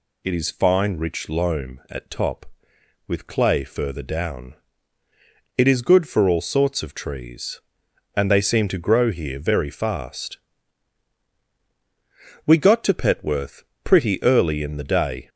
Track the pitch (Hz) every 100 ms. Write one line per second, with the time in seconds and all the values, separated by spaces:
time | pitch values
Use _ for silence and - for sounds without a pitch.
0 | _ _ 95 87 78 - 92 92 104 82
1 | 80 - - 80 87 78 65 65 _ 67
2 | _ - 87 65 - - _ _ _ _
3 | - 85 - - 117 78 67 - 71 67
4 | 64 78 85 65 64 - _ _ _ _
5 | _ _ _ _ _ - 131 131 120 185
6 | 156 120 95 85 - 135 139 - 73 -
7 | 78 67 60 58 - - _ _ _ _
8 | _ - 101 101 - 113 104 90 90 117
9 | 120 82 73 67 85 104 73 - 110 85
10 | 62 - - - _ _ _ _ _ _
11 | _ _ _ _ _ _ _ _ _ _
12 | _ _ - - - 160 190 226 - -
13 | 110 92 80 73 69 - _ _ - 185
14 | 113 98 120 127 85 76 73 73 69 92
15 | 76 64 -